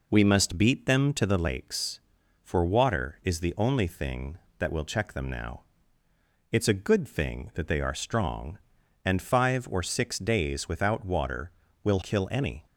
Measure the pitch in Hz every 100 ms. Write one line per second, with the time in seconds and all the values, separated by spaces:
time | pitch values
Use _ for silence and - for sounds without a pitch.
0 | _ 104 101 101 - 85 107 - - 131
1 | 143 143 98 95 82 64 _ - - -
2 | _ _ _ _ - 92 87 107 131 80
3 | 65 - 95 82 87 - 113 135 90 -
4 | 69 64 67 85 _ _ 87 80 73 107
5 | - - 65 62 57 60 _ _ _ _
6 | _ _ _ _ _ 117 - 98 - 220
7 | 147 - 69 60 - - 80 78 67 -
8 | - 117 82 55 65 95 _ _ _ _
9 | 95 92 - 127 127 127 120 95 85 -
10 | 120 - 98 113 73 69 - 82 101 117
11 | 92 87 65 62 80 _ _ _ 104 98
12 | - 104 95 127 107 73 _